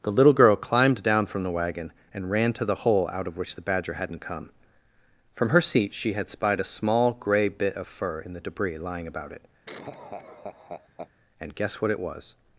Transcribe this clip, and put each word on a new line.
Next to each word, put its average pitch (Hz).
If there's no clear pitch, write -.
The 107
little 135
girl 117
climbed 120
down 107
from 98
the 92
wagon, 85
and 92
ran 113
to 113
the 101
hole 98
out 92
of 85
which 87
the 87
badger 90
hadn't 82
come. 76
From 113
her 165
seat 107
she 107
had 98
spied 101
a 95
small, 117
gray 104
bit 98
of 95
fur 82
in 90
the 87
debris 92
lying 87
about 78
it, -
and 76
guess -
what 107
it -
was. -